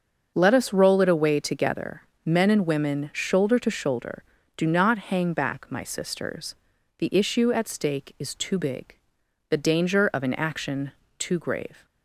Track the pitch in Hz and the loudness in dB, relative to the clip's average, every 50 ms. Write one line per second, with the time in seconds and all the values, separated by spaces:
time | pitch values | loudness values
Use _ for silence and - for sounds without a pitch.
0 | _ _ _ _ _ _ _ 170 175 196 240 262 240 - 208 190 190 190 196 190 | _ _ _ _ _ _ _ 4 4 6 6 4 2 2 4 6 6 6 6 6
1 | 190 180 175 151 156 151 147 147 - - 147 - 147 135 - - - - - - | 4 4 4 4 4 2 2 0 0 -4 -2 0 0 0 0 -4 -8 -10 -12 -14
2 | _ _ _ _ _ 160 165 175 185 202 214 214 185 160 156 147 147 147 143 143 | _ _ _ _ _ 0 2 4 4 4 4 2 2 0 0 0 0 -2 -2 -4
3 | 147 147 - - - - - 185 202 208 240 240 - 233 - - - 147 127 120 | -6 -8 -8 -8 -4 0 2 2 4 4 2 0 0 -2 -4 -2 -2 -2 -2 -2
4 | - - - - _ _ _ _ _ _ _ - 165 160 165 175 185 214 240 202 | -4 -10 -12 -14 _ _ _ _ _ _ _ -2 0 2 2 4 4 2 2 0
5 | - - 196 185 175 175 165 151 139 113 - 135 - _ 135 117 - - - - | -2 -4 -2 -2 0 0 -2 -2 -4 -4 -6 -8 -12 _ -10 -10 -8 -8 -10 -10
6 | - - - - - - - - - - - _ _ _ _ _ _ _ _ _ | -8 -10 -10 -8 -8 -10 -10 -10 -14 -16 -16 _ _ _ _ _ _ _ _ _
7 | 165 - - 180 208 - - 240 233 240 233 226 220 - - - - 151 143 139 | -6 0 0 0 0 2 0 0 0 0 0 -2 -4 -6 -8 -4 -4 -4 -4 -4
8 | _ - - _ 143 - - _ - - 196 185 160 135 127 - - - _ _ | _ -12 -14 _ -12 -12 -8 _ -6 -4 -4 -2 -2 -4 -6 -8 -12 -18 _ _
9 | _ _ _ _ _ _ _ _ _ _ 156 147 143 160 160 165 175 180 185 202 | _ _ _ _ _ _ _ _ _ _ -2 0 2 2 2 2 2 2 2 2
10 | 202 - - 135 135 127 - - 156 160 151 - - - 139 139 139 139 _ _ | 2 2 0 -2 -2 -2 -2 -2 -4 -4 -4 -6 -8 -6 -6 -6 -6 -8 _ _
11 | _ _ _ _ - - 180 165 - 131 110 65 - - - - _ _ _ _ | _ _ _ _ -4 -4 -4 -4 -2 -4 -4 -4 -6 -10 -16 -18 _ _ _ _